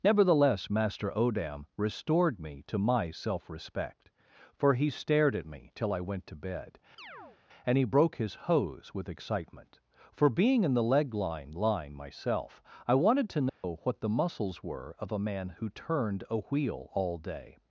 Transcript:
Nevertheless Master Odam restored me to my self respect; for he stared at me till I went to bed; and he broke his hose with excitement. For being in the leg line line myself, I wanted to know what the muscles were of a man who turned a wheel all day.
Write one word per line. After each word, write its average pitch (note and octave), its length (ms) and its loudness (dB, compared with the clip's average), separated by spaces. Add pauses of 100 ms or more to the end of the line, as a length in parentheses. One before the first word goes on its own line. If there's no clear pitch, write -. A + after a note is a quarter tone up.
Nevertheless E3+ 640 6
Master G#2 420 0
Odam F#2+ 540 0 (120)
restored C#3 640 0
me D2 260 -8
to G#2+ 140 -2
my G#2 320 2
self - 400 -4
respect; - 580 -8 (480)
for C#3 160 4
he C#3 160 0
stared D3+ 460 0
at E2 100 -4
me C#2+ 300 -14
till G#2+ 180 -2
I F2+ 80 -2
went F#2 240 -6
to - 100 -14
bed; E2+ 440 -10 (880)
and B2+ 100 4
he C3+ 80 4
broke C#3 300 4
his - 320 -6
hose G#2 480 -2
with F#2 160 -6
excitement. E2+ 680 -8 (320)
For D3 180 4
being G#3+ 340 4
in C#3 80 2
the A#2+ 100 4
leg C3 300 2
line D#2+ 380 -4
line E2+ 420 0
myself, D2 680 -6 (240)
I B2 80 4
wanted G#3+ 340 2
to D3 140 -2
know F2+ 400 -4
what - 180 -2
the A2 80 -2
muscles A2+ 540 -2
were C#2+ 360 -10
of G#2+ 140 -8
a G#2 60 -2
man G2 400 -4
who A2 100 -6
turned A2 600 -4
a A2+ 80 -2
wheel G#2 560 -4
all F2+ 240 -2
day. D#2 400 -10 (120)